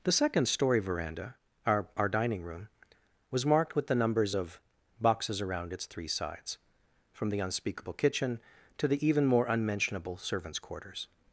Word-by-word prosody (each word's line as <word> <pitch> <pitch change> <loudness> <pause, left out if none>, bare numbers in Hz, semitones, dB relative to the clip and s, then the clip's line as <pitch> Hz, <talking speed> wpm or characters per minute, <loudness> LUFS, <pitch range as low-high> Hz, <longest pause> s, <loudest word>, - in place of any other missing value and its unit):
The 180 - +2
second 295 +8 +5
story 130 -4 +4
veranda, 85 -5 -5 0.3
our 105 -2 +4
our 105 -1 +2
dining 110 -1 0
room, 85 +5 -11 0.6
was 130 +1 0
marked 155 +2 +4
with 145 - +1
the 125 -3 +2
numbers 110 -3 +2
of" 90 -4 -4 0.4
boxes' 110 -2 +2
around 90 -2 -4
its 90 - -5
three 85 -1 -10
sides, - - -3 0.5
from 105 - -3
the 100 0 -1
unspeakable 95 -1 -3
kitchen 135 -4 +1 0.4
to 150 - +2
the 140 +1 +1
even 150 -2 +5
more 125 -2 +5
unmentionable 100 -5 0
servants 100 - -4
quarters. - - -9
110 Hz, 160 wpm, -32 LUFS, 95-130 Hz, 0.6 s, second